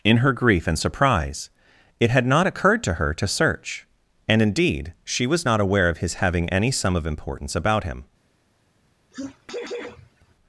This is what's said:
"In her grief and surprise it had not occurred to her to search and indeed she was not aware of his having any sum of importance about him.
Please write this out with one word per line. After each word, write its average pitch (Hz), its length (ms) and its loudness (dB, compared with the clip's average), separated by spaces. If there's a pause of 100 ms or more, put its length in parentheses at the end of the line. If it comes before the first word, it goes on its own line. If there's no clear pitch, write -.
"In 113 140 6
her 131 160 4
grief 113 340 2
and 82 120 0
surprise 92 680 0 (500)
it 117 100 4
had 123 160 2
not 151 220 4
occurred 208 360 0
to 87 120 -2
her 76 180 -2
to 98 160 -4
search - 580 -4 (400)
and 110 140 4
indeed 104 540 0 (100)
she - 220 -4
was 170 200 -2
not 110 160 2
aware 95 280 4
of 82 100 0
his 92 160 -4
having 87 360 0
any 104 200 0
sum 98 240 -2
of 82 100 0
importance 71 520 -8
about 104 260 0
him. 65 260 -10 (2500)